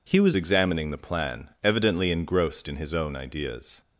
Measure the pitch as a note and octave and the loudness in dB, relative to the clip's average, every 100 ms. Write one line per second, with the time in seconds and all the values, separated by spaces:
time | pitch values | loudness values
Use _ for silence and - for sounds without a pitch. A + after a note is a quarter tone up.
0 | - F#3 G3 G2 D#2+ F#2+ F#2 E2 D2+ C#2+ | 2 4 4 2 2 2 4 0 -2 -8
1 | - E2+ C#2+ A#1 C2 _ G#2 A2 G#2+ F2 | -6 -4 -4 -6 -14 _ 0 4 2 2
2 | F#2 E2+ E2+ F#2 D#2+ - - C#2+ D2+ E2 | 0 0 0 2 2 -2 -8 -8 -4 -4
3 | D#2 C#2 C2 D2+ C#2 A#1 - - _ | -4 -6 -8 -6 -6 -8 -14 -20 _